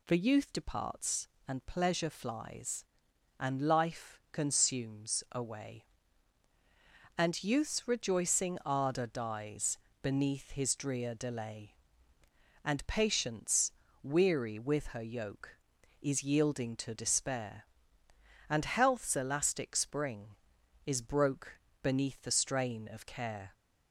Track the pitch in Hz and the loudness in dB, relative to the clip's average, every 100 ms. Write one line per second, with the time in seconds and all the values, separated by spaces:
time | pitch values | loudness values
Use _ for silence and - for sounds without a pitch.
0 | - 175 208 277 - - - 113 - - | 4 4 6 4 4 -4 -4 -4 -4 -4
1 | - - - _ - 131 - 180 180 175 | -4 -4 -6 _ -8 -8 -6 0 0 0
2 | 156 - 123 113 - - - - - _ | -4 -4 -8 -6 -10 -8 -6 -8 -10 _
3 | _ _ _ _ 131 135 147 160 165 - | _ _ _ _ -2 0 4 6 4 -2
4 | - - _ - 143 - - 127 113 107 | -16 -20 _ -2 0 4 2 2 -6 -10
5 | 110 - - 123 117 107 107 110 _ _ | -6 -6 -4 -6 -6 -8 -12 -16 _ _
6 | _ _ _ _ _ _ _ _ _ - | _ _ _ _ _ _ _ _ _ -20
7 | - - 170 170 185 269 302 - - 240 | -10 0 2 2 2 2 2 -4 -2 -2
8 | - 180 180 - 185 180 151 139 135 127 | 2 2 4 2 0 -4 0 2 2 0
9 | 117 127 113 107 107 107 - - _ _ | -4 -4 -4 -6 -8 -4 -4 -4 _ _
10 | 135 135 139 139 - 143 131 - 143 127 | 0 2 2 0 -6 -2 0 0 -2 -4
11 | 120 117 123 117 110 107 104 _ _ _ | -4 -6 -6 -6 -8 -10 -16 _ _ _
12 | _ _ _ _ _ _ 147 147 - - | _ _ _ _ _ _ -2 -2 0 2
13 | 220 - 123 110 - - - - _ _ | 4 4 -2 -6 0 2 2 -4 _ _
14 | 135 160 190 156 113 107 123 147 - 123 | 2 6 6 4 0 -4 0 0 0 -8
15 | 113 120 107 - - - _ _ _ _ | -6 -6 -6 -8 -18 -20 _ _ _ _
16 | 147 139 139 147 151 139 117 113 - 110 | 0 0 4 4 4 2 -4 -6 -8 -4
17 | 156 - - 127 104 101 - _ _ _ | 0 0 0 -6 -6 -12 -20 _ _ _
18 | _ - - - - 151 147 - 262 254 | _ -20 -20 -20 0 0 2 4 4 4
19 | - 143 131 143 - - 131 - - 139 | -2 -2 0 0 0 -2 -4 -4 -2 -2
20 | 147 104 104 101 _ _ _ _ - 131 | -4 -6 -14 -20 _ _ _ _ -4 -4
21 | 113 143 143 131 - - _ _ 135 131 | 0 4 4 2 -12 -20 _ _ 0 2
22 | 139 - - - - 135 127 113 107 110 | 0 -4 -2 0 2 0 0 -4 -10 -12
23 | - - 117 104 95 _ _ _ _ | -12 -8 -6 -6 -12 _ _ _ _